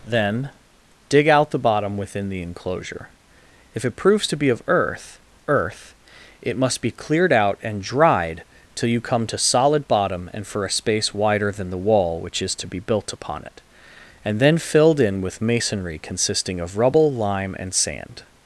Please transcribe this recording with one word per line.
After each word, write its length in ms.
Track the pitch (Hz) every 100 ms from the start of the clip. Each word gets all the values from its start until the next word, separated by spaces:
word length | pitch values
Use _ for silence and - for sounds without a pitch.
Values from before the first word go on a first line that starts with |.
| 107
Then, 400 | 117 104 113 139 - _ _ _ _ _
dig 180 | 143 151
out 240 | 147 147
the 80 | 139
bottom 380 | 123 104 101 101
within 320 | 95 101 98
the 120 | 95
enclosure. 680 | 85 87 92 90 85 - - _ _ - - _ _
If 100 | 117
it 100 | 123
proves 320 | - 185 214 -
to 100 | 151
be 120 | 143
of 120 | 113 -
earth 500 | 170 104 - - - _ _ -
earth, 500 | 135 87 - - - _ - - -
it 180 | - 110
must 220 | 131 -
be 100 | 117
cleared 420 | - - 156 127
out 240 | 120 101 95
and 180 | 113 104
dried 640 | 95 123 160 110 85 82 - - _
till 140 | - 120
you 140 | 120
come 260 | - 117 113
to 100 | 101
solid 480 | - 127 139 151 139
bottom 420 | 110 98 90 87
and 140 | 107 98
for 160 | 107
a 80 | 98
space 420 | - - 107 -
wider 380 | 101 104 104 104
than 180 | 98 90
the 80 | 92
wall 440 | 98 107 85 82
which 200 | 92 -
is 140 | 95
to 120 | - -
be 120 | 92
built 320 | - 107 -
upon 320 | - - 76
it, 160 | - - _ - - - - -
and 160 | 107 107
then 180 | 139 165
filled 440 | - 156 160 151
in 180 | 110 95
with 220 | 92 -
masonry 580 | 110 117 - 104 90 78
consisting 580 | - 92 - 95 - 92
of 180 | 85 98
rubble, 340 | 123 156 156
lime, 440 | 123 104 98 98 -
and 140 | 92
sand. 480 | - - 67 50 - - _